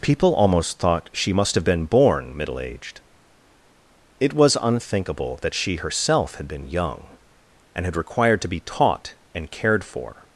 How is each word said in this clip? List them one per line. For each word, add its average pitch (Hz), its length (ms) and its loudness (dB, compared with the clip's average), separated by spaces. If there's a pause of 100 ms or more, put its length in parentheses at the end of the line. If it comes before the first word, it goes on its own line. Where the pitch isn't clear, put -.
People 156 320 2
almost 90 460 2
thought 85 340 0
she - 180 -2
must 98 220 2
have 92 100 0
been 85 220 0
born 78 500 2
middle 69 240 -6
aged. - 420 -12 (1200)
It 143 140 2
was 147 260 6
unthinkable 92 840 -2
that 80 100 -2
she 92 240 -2
herself 98 580 -2
had 73 120 -10
been 71 200 -10
young, 82 380 -4 (720)
and 92 100 -4
had 87 100 -4
required 113 460 0
to - 60 -6
be 85 140 -6
taught - 520 -2 (220)
and 80 160 -8
cared 107 320 0
for. 62 420 -12 (100)